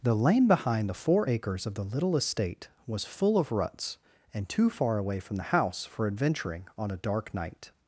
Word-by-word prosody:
The 120 Hz, -2 st, +4 dB
lane 200 Hz, -, +6 dB
behind 115 Hz, -, +3 dB
the 95 Hz, -, -5 dB
four 175 Hz, -, +3 dB
acres 110 Hz, -5 st, -2 dB
of 105 Hz, -, -5 dB
the 105 Hz, -, -5 dB
little 145 Hz, -, 0 dB
estate 110 Hz, -9 st, -1 dB, 0.2 s
was 110 Hz, -4 st, -3 dB
full 205 Hz, +2 st, +2 dB
of 160 Hz, -10 st, +2 dB
ruts 105 Hz, -3 st, -3 dB, 0.3 s
and 100 Hz, -2 st, -5 dB
too 230 Hz, +1 st, +3 dB
far 115 Hz, -, 0 dB
away 100 Hz, -1 st, -2 dB
from 100 Hz, +2 st, -8 dB
the 95 Hz, -3 st, -5 dB
house -, -, +2 dB
for 110 Hz, -, -3 dB
adventuring 100 Hz, -, -2 dB
on 105 Hz, -1 st, -3 dB
a 95 Hz, -, -5 dB
dark 105 Hz, +3 st, -4 dB
night. -, -, -8 dB
110 Hz, 205 wpm, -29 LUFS, 100-150 Hz, 0.3 s, lane